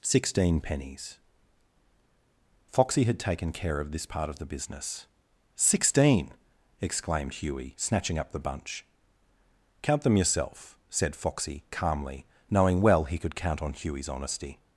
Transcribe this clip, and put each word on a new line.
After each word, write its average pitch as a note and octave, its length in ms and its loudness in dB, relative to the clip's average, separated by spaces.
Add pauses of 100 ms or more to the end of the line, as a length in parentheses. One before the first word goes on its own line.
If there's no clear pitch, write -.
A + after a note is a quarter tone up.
"Sixteen F2+ 600 2
pennies." C#2 580 -8 (1500)
Foxy - 380 4
had A#2 160 2
taken E2+ 320 -2
care D#2 280 -2
of D2 120 -6
this D#2+ 140 -6
part D#2 260 -4
of D2 80 -10
the D#2 80 -10
business. - 600 -10 (500)
"Sixteen!" C#3 800 4 (460)
exclaimed D#2 560 -4
Hughie, C2+ 420 -6
snatching F2 420 -2
up C#2+ 120 -6
the - 80 -6
bunch. - 460 -8 (960)
"Count D3 220 2
them A#2 120 6
yourself," - 600 0 (120)
said D2 260 -2
Foxy, - 560 -6
calmly, C#2+ 560 -4 (220)
knowing F#2+ 320 4
well F#2 240 6
he D#2+ 120 -4
could D#2+ 180 -6
count D#2+ 260 -2
on D2+ 120 -4
Hughie's C#2 340 -8
honesty. C2+ 520 -8 (160)